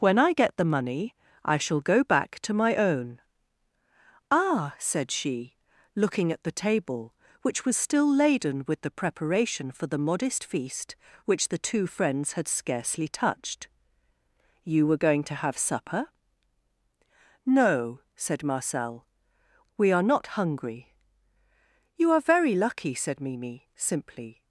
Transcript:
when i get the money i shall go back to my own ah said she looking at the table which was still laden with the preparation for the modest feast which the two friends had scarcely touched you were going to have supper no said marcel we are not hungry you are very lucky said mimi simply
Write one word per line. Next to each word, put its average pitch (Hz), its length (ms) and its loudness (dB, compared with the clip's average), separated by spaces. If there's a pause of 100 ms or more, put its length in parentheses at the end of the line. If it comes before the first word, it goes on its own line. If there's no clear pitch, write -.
when 196 160 4
i 311 160 4
get 254 240 2
the 180 80 2
money 143 480 -2 (320)
i 151 140 2
shall 151 200 -2
go 196 240 2
back - 380 0
to 214 140 -4
my 220 200 2
own 127 440 0 (1120)
ah 294 500 2
said 139 300 -2
she 123 460 -6 (380)
looking 196 360 0
at - 100 -6
the - 220 -6
table 135 500 -2 (300)
which - 220 -4
was 254 120 0
still 294 340 2
laden 269 540 2
with 156 160 -2
the 151 80 -6
preparation 175 800 -2
for - 160 -8
the 147 180 -2
modest 180 400 -2
feast - 520 -8 (300)
which - 240 0
the 170 100 -4
two 202 260 -2
friends 143 480 -2
had 208 140 -4
scarcely 135 600 -4
touched - 600 -4 (960)
you 156 240 2
were 156 180 2
going 147 200 4
to 143 120 -8
have - 320 -4
supper 196 380 -4 (1400)
no 160 540 4 (160)
said - 280 -4
marcel 123 640 -4 (720)
we 196 140 4
are 185 160 4
not - 260 0
hungry 127 640 -6 (1000)
you 330 120 4
are 320 240 4
very 330 220 4
lucky 180 400 -2
said - 260 -4
mimi 123 540 -8
simply 123 640 -6 (100)